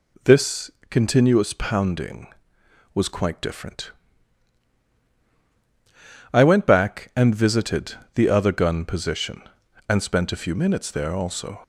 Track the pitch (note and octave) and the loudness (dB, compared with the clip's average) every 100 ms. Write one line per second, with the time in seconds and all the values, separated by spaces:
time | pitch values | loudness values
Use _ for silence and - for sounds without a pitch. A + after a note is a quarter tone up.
0 | _ _ - C#3+ - - - _ _ B2+ | _ _ 4 6 4 -10 -14 _ _ -2
1 | A2 C3 B2 A#2+ G#2 - - G2+ F#2+ E2 | 2 2 4 4 0 -6 -4 -2 -2 -4
2 | C2+ - - _ _ _ _ _ _ - | -8 -12 -20 _ _ _ _ _ _ -4
3 | F#2+ - F2 D#2+ - - - - - _ | -4 -4 -6 -4 -10 -10 -16 -16 -18 _
4 | _ _ _ _ _ _ _ _ _ _ | _ _ _ _ _ _ _ _ _ _
5 | _ _ _ _ _ _ _ _ _ _ | _ _ _ _ _ _ _ _ _ _
6 | - - - A#2+ C#3+ G3+ - F#2+ G2 - | -20 -20 -2 4 6 4 6 4 4 -6
7 | - - B2 G#2+ A2 A2+ - D#2 - - | -8 0 2 4 2 2 -2 -6 -6 -18
8 | - - A2+ G2+ G2+ F2+ E2+ E2 D#2+ F2 | -8 0 2 4 2 2 0 0 -4 -6
9 | D#2+ - - - - _ _ _ - G#2 | -6 -6 -8 -12 -20 _ _ _ -2 -2
10 | - F#2 F2 F2+ - F2 F#3 F3+ - - | 0 -2 -2 -6 -6 -2 -2 -2 -6 -6
11 | D2 F#2 F2 - - G2+ | -4 -4 -6 -8 -12 -14